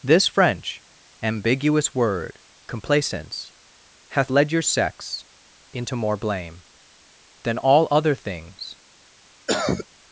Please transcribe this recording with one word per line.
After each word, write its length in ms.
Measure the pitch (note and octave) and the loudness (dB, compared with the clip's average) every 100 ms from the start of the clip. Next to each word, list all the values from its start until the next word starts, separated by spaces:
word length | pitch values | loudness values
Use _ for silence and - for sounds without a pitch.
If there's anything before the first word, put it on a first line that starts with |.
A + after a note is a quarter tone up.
This 220 | B2 F3 | 6 4
French 560 | - - E3+ F2+ - - - - _ - | 4 2 2 2 -8 -14 -20 -20 _ -6
ambiguous 720 | A2 A2 G#2+ C3+ D3 D3+ - | -4 -2 0 2 2 0 0
word 460 | B2+ A2+ F#2+ D#2+ - - - | 0 0 0 -6 -12 -20 -20
Complaisance 840 | - A2+ - D3 C#3+ E2+ D#2 - - _ _ _ _ _ _ | -12 -10 0 0 0 -8 -10 -14 -16 _ _ _ _ _ _
hath 220 | - C3+ | -2 2
led 240 | C3+ D3+ | 2 2
your 80 | E3 | 0
Sex 640 | - - F#2 - - - - - _ _ _ | 0 0 -2 -4 -14 -14 -16 -20 _ _ _
into 240 | B2 A#2+ A#2+ | -8 -6 -4
more 180 | A2 | -2
blame, 480 | G#2 G#2+ F#2+ E2+ F2+ - _ _ _ _ _ _ _ | -2 -2 -4 -6 -14 -20 _ _ _ _ _ _ _
than 140 | A#2+ A2+ | -4 0
all 320 | C3+ C#3+ D#3+ | 4 4 6
other 240 | D3 D#3 | 2 2
things. 600 | C#3 - E2+ E2 F#2 - - - - _ _ _ _ - - - - - _ _ | -2 -4 -10 -12 -16 -16 -18 -20 -20 _ _ _ _ -4 -2 0 -4 -6 _ _